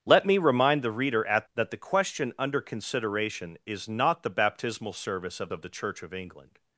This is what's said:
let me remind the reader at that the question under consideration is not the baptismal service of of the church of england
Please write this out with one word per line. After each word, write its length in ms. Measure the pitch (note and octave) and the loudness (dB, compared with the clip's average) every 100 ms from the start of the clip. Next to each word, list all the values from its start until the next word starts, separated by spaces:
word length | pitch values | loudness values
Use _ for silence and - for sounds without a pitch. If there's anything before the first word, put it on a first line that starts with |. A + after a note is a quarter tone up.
let 200 | - E3+ | 8 6
me 140 | G3 G3 | 8 4
remind 420 | D#3+ B2 C3+ D3 | 4 6 4 4
the 100 | A#2+ | 0
reader 360 | A2 C#3 A2+ G2 | -2 0 0 2
at 200 | G#2+ - | 0 0
that 160 | - A2+ | -4 -4
the 60 | A2+ | -4
question 560 | - F#3+ F#3+ - C3 - | -2 0 0 -4 -6 -4
under 220 | C3+ C#3 | -4 -4
consideration 960 | - A2+ - C3 A2 G#2 G#2+ - E2+ E2 | -6 -10 -4 -4 -2 -2 -4 -6 -12 -14
is 240 | - G2+ G#2+ | -10 -10 -6
not 340 | A2 D3 E3 | 0 0 0
the 60 | A2+ | -4
baptismal 640 | F#2 G#2 - B2 A2 G#2+ | 2 0 0 -6 -6 -8
service 480 | F#2+ - F#2 F2+ - | -8 -6 -4 -6 -8
of 100 | F2+ | -8
of 100 | F2 | -8
the 80 | F#2 | -10
church 320 | - G#2+ - | -6 -8 -6
of 100 | E2 | -10
england 460 | F#2 F2+ D2 C2+ _ _ | -10 -12 -16 -20 _ _